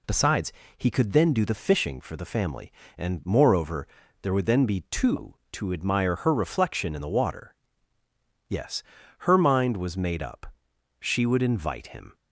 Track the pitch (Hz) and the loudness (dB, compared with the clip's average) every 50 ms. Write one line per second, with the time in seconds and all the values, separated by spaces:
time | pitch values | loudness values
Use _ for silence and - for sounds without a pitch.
0 | _ - - - - 147 156 104 80 - - - - - - _ - 127 - - | _ -2 -2 0 2 2 2 0 -2 -6 -12 -16 -20 -20 -14 _ -2 0 2 2
1 | 120 101 98 147 165 170 139 110 107 - 110 - - - 196 - - - 67 65 | 0 4 4 4 4 4 4 2 0 0 -2 -4 2 2 2 2 2 -4 -6 -8
2 | - - 82 73 85 - - 117 98 85 67 55 50 - _ - - - _ - | -10 -12 -10 -10 -10 -4 -2 -2 -2 -2 -4 -6 -12 -14 _ -20 -20 -20 _ -6
3 | 85 90 92 78 71 92 101 123 147 131 98 87 80 76 82 73 67 _ - - | -4 -4 -4 -4 -2 2 4 6 6 6 6 4 2 -2 -6 -6 -8 _ -16 -20
4 | _ _ _ _ - 98 92 98 90 98 117 139 135 107 101 90 - _ - - | _ _ _ _ -4 0 0 0 2 2 2 2 2 2 0 -4 -4 _ -4 0
5 | - 254 165 - - - - _ _ _ - - 104 92 90 80 85 98 95 98 | 0 0 0 0 -6 -12 -18 _ _ _ -10 -6 -4 -4 -4 -2 0 0 2 2
6 | 95 90 87 - - 160 151 120 95 - - - 185 - - - - - 76 73 | 2 2 0 0 0 0 0 0 -2 -2 0 -2 -2 0 -2 -4 -4 -4 -4 -6
7 | 73 76 92 120 127 92 - 92 - - _ _ _ _ _ _ _ _ _ _ | -6 -2 -2 0 0 -2 -4 -8 -16 -20 _ _ _ _ _ _ _ _ _ _
8 | _ _ _ _ _ _ _ _ _ _ 101 78 - - - - - - - - | _ _ _ _ _ _ _ _ _ _ -6 -6 -6 -8 -12 -12 -12 -14 -20 -20
9 | - - _ _ - 175 180 190 170 143 135 131 127 127 113 95 90 90 85 95 | -20 -20 _ _ 2 4 4 6 6 4 4 4 2 0 0 -2 -4 -4 -2 -2
10 | 90 87 85 80 71 58 - _ - - - _ _ _ _ _ _ _ _ _ | -2 -2 -2 -4 -6 -8 -10 _ -18 -20 -20 _ _ _ _ _ _ _ _ _
11 | - - - 123 120 120 123 127 127 123 120 98 76 78 64 60 - - - 57 | -6 -4 -2 0 2 2 2 2 2 0 0 0 -2 -6 -6 -6 -12 -16 -16 -16
12 | 50 50 - _ _ _ | -18 -18 -20 _ _ _